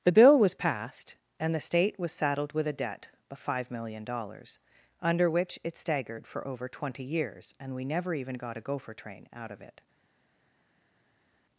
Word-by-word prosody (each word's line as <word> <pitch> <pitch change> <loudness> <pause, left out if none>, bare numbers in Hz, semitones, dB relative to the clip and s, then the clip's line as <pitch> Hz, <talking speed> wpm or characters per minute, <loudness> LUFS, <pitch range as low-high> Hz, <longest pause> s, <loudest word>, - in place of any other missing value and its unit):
The 180 - +6
bill 255 - +12
was 200 -5 +5
passed, - - -3 0.2
and 160 +1 0
the 160 - -1
state 185 +6 +2
was 170 -3 -1
saddled 145 -2 0
with 155 0 0
a 150 - -1
debt - - -6 0.2
of - - -12
five 125 -1 -3
million 115 -2 -7
dollars, 115 -2 -7 0.4
under 170 +1 +3
which 175 +2 0
it 165 - -6
staggered 130 -8 -3
for - - -8
over 125 -2 -6
twenty 130 0 -7
years, 150 0 -4
and 135 -1 -8
we 130 0 -5
never 175 +4 -1
even 130 -3 -5
got 120 -2 -7
a - - -9
gopher 130 -3 -6
train 105 -2 -14
out 115 -2 -11
of 105 - -13
it. - - -19
140 Hz, 180 wpm, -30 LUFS, 120-170 Hz, 0.4 s, bill